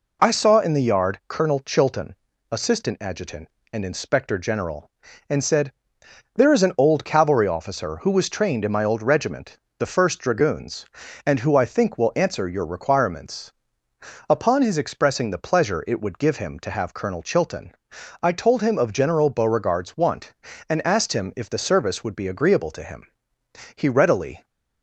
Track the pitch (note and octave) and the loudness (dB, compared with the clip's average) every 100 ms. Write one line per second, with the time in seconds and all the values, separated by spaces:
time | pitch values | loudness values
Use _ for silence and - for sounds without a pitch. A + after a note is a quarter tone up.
0 | _ _ G#3+ A3+ A3 G#3+ F3 D3 A#2+ G2 | _ _ 2 4 6 6 4 2 2 2
1 | F#2 G#2 _ - D#3+ C#3 - - C3+ G#2+ | 2 -2 _ -4 0 0 0 2 2 0
2 | D2+ - _ _ _ A2+ - A3 - G#2+ | -10 -14 _ _ _ -6 -2 -2 -2 -6
3 | G2+ F2+ F2+ D#2 D#2+ _ _ A2 F#2+ F#2+ | -8 -8 -10 -12 -16 _ _ -8 -6 -8
4 | - C3+ - G2+ F2 G#2+ E2+ D2 _ _ | -2 -2 0 -4 -2 -4 -4 -8 _ _
5 | - - _ C#3+ - D3+ C#3 _ _ _ | -20 -20 _ -4 0 0 0 _ _ _
6 | _ - _ - C#4 C#4 F#3 D3+ D3 D3+ | _ -20 _ 4 4 6 4 4 4 2
7 | - D#3 D#3 C3+ G2+ E2 - F#2 E2+ D#2+ | 0 2 4 4 2 -2 -6 -8 -8 -4
8 | G3 F#3+ - - G#3+ A#2+ G#2 G#2 G#2+ A2 | 0 0 -2 -2 -2 0 -2 0 0 0
9 | A2 D3+ - C2 - - _ _ A#2+ - | 0 0 0 -8 -14 -20 _ _ -2 2
10 | F3+ - B2+ A2 D3 D#2+ A#1+ - - - | 0 0 -2 2 0 0 -10 -16 -18 -20
11 | - - - C#3 C3+ C#3+ A#2+ - A#3 - | -20 -6 -2 0 2 2 2 0 0 0
12 | A2+ - F#3 - F#2 F2+ D#2+ F2+ - C#3 | 0 0 -2 -2 -6 -4 -6 -6 0 2
13 | A2+ D2+ - - - _ _ _ _ _ | 2 -2 -14 -16 -18 _ _ _ _ _
14 | - - - D3+ - C4+ A#3+ D#3 C3 - | -20 -20 0 2 4 2 2 0 -4 0
15 | C#3+ - A#2 F2+ - F3+ B2 E2+ - A#2 | 0 2 -4 -4 0 2 2 -2 -4 -4
16 | G#2 - D3 D3 F2 D2+ - G2 F2+ - | -4 0 -2 0 -8 -8 -8 -6 -6 -6
17 | G#2 F2 - E3+ E3+ F2 E2+ _ _ - | -8 -8 -2 -2 0 -6 -12 _ _ -20
18 | - - F3 F3 A3+ B3 G#3+ F#3+ A#2+ G2+ | -20 -2 -2 2 2 2 0 0 0 0
19 | C#3 D#3+ D3+ A#2 A2+ A2+ G2 F2 F2+ - | 0 2 0 2 0 0 0 -2 -4 -2
20 | E3 D2+ - _ - - - D#3+ - G#3+ | -2 -2 -12 _ -20 -20 -4 -2 0 0
21 | - A#2+ F#2+ - A2+ A2 - F#3 G#2+ - | 0 -4 -4 -8 -8 -6 0 0 0 -4
22 | A2 G2+ F#2+ F2+ E3+ F#3+ D#2 - - A#1+ | -8 -6 -8 0 2 2 0 -10 -14 -14
23 | - _ _ _ _ - - - D3 B2 | -18 _ _ _ _ -20 -20 -2 0 4
24 | D#3+ A2+ D2 - _ _ _ _ | 4 2 -2 -12 _ _ _ _